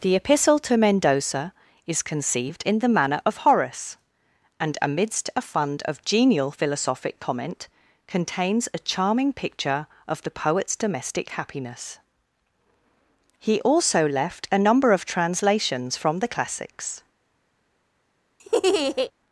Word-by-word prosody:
The 190 -1 +3
'Epistle 295 - +5
to 250 -5 +1
Mendoza' 170 -7 +2 0.3
is 165 -2 0
conceived 140 -1 -3
in 205 +3 +1
the 250 - +1
manner 150 - +3
of 220 - 0
Horace, 295 -3 +2 0.6
and 155 -2 -3
amidst 195 +10 -1
a 255 - 0
fund 145 - -3
of 155 -4 -6
genial 210 - +3
philosophic 145 -4 -3
comment, - - -7 0.4
contains 190 +6 -1
a - - -3
charming 220 - 0
picture 145 - -4 0.2
of 155 0 -5
the - - -6
poet's 155 +4 -1
domestic 195 - -4
happiness. 125 -4 -9 1.4
He 215 -1 +1
also 240 - +4
left 140 +4 -3
a 195 - +3
number 225 +3 +5
of 190 0 +1
translations 175 -8 0
from 160 +2 -1
the 240 - -2
classics. - - -6
180 Hz, 120 wpm, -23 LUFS, 145-220 Hz, 1.4 s, Epistle